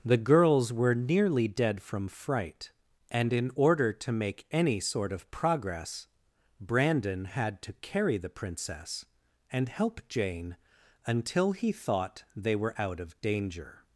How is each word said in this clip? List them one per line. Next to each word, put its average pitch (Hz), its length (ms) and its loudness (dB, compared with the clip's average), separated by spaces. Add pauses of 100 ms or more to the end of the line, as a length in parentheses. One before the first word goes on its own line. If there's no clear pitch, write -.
The 120 140 6
girls 135 560 6
were 120 220 4
nearly 135 520 2
dead 107 320 0
from 98 280 -6
fright, - 640 -4 (400)
and 117 200 2
in 123 220 0
order 143 380 4
to - 220 -6
make 107 360 -2
any 151 300 2
sort 101 320 -4
of 95 180 -8
progress 98 800 -4 (540)
Brandon 110 640 0
had 104 380 -4
to 104 180 -12
carry 196 360 0
the 87 120 -6
princess - 760 -10 (460)
and 131 160 -2
help 220 320 -2 (100)
Jane 87 460 -4 (500)
until 120 460 0
he 202 220 -2
thought 95 500 -4 (120)
they 107 200 0
were 110 220 -2
out 92 240 -4
of 85 220 -12
danger. 98 600 -4 (120)